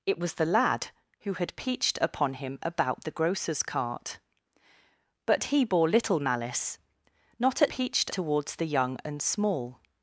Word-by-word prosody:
It 195 - +1
was 175 -2 -2
the 160 - +1
lad 165 - +3 0.3
who 200 - -3
had 180 -1 -4
peached 255 -1 0
upon 140 -3 +1
him 135 0 -7
about 165 -6 -1
the 155 - -5
grocer's 165 -1 0
cart; 120 0 -4 1.1
but - - +2
he 285 -2 +6
bore 180 -8 +3
little 205 -2 +3
malice, 125 -3 -1 0.6
not 260 +5 +2
at 295 - +6
peached 255 -1 0
towards 150 -6 -1
the 165 - -2
young 130 -4 0
and 145 -1 -6
small. 160 - 0
165 Hz, 155 wpm, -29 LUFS, 135-195 Hz, 1.1 s, he